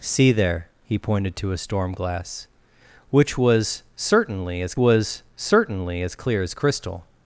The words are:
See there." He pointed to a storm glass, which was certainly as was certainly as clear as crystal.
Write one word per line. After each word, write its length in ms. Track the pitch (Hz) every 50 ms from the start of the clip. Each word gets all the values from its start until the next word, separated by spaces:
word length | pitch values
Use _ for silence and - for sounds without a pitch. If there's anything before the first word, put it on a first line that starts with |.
See 300 | - - - - 135 131
there." 360 | 117 107 98 87 85 82 82 _ _ _ _
He 140 | _ 110
pointed 400 | 101 - - 107 101 98 95 90
to 140 | - - 95
a 60 | 92
storm 360 | 87 - - 104 98 92 92 92
glass, 540 | - 92 90 87 85 85 - - - - _ _ _ _ _ _ _ _ _ _ _ _ _
which 260 | - 139 143 - -
was 460 | - 123 120 117 110 107 - - - _ _ _
certainly 680 | - - - 202 226 220 - 104 95 90 90 87 87
as 140 | 90 90 -
was 460 | 131 123 120 113 110 107 - - - _ _ _
certainly 680 | - - - 202 220 220 - 104 95 92 90 87 87
as 140 | 90 90 -
clear 260 | - - 131 113 98
as 120 | 92 87 -
crystal. 500 | - - 143 139 - - 92 87 90 - _ _ _ _